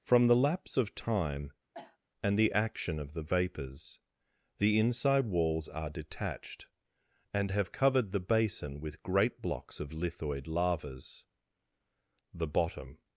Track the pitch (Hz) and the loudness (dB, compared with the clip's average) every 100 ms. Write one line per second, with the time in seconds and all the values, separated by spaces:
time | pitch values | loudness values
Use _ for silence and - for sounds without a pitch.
0 | - 123 120 120 139 175 - - 110 - | 4 4 6 6 4 0 -2 -2 -2 -4
1 | - 107 76 71 73 _ _ - - _ | -2 0 2 -2 -6 _ _ -18 -18 _
2 | _ _ 104 101 110 101 110 - - 78 | _ _ 0 4 4 2 -2 -4 -4 -4
3 | 73 80 78 90 90 - 67 67 - - | -4 -6 0 0 0 -4 -8 -8 -14 -14
4 | _ _ _ _ _ _ 104 107 113 123 | _ _ _ _ _ _ 2 4 2 2
5 | 139 139 120 87 82 80 78 76 80 78 | 2 2 2 2 2 0 -4 -6 -6 -6
6 | 78 - 101 67 - - - _ _ _ | -8 -4 -4 -4 -10 -16 -18 _ _ _
7 | _ _ _ 101 101 98 95 - 135 131 | _ _ _ -2 0 0 -2 2 2 2
8 | 104 95 92 113 110 - 76 71 78 - | 0 -4 2 2 2 -2 -6 -4 -6 -6
9 | - 95 117 _ 90 67 - - 73 78 | 0 2 2 _ -4 -4 -6 -8 -6 -2
10 | 85 - 76 71 76 80 90 85 71 65 | -4 -2 -4 -4 -2 0 0 0 -4 -10
11 | - - _ _ _ _ _ _ _ _ | -10 -14 _ _ _ _ _ _ _ _
12 | _ _ _ 85 80 90 82 - 67 69 | _ _ _ -4 0 2 0 -4 -12 -16
13 | _ | _